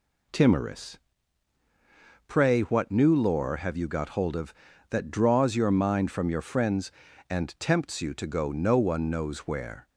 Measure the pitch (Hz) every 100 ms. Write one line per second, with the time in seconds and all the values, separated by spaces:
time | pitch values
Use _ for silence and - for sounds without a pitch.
0 | _ _ _ - 143 80 55 - - -
1 | _ _ _ _ _ _ _ _ _ _
2 | - _ _ 151 135 120 107 113 - 101
3 | 151 156 107 80 65 78 92 82 82 80
4 | 76 - 90 82 80 - - - _ 110
5 | 85 101 117 120 135 110 110 95 98 101
6 | 95 - 87 82 - 131 113 98 95 -
7 | - - _ 90 82 - - 170 151 -
8 | 78 69 85 82 73 73 95 127 98 82
9 | 80 82 78 71 - 71 60 55 _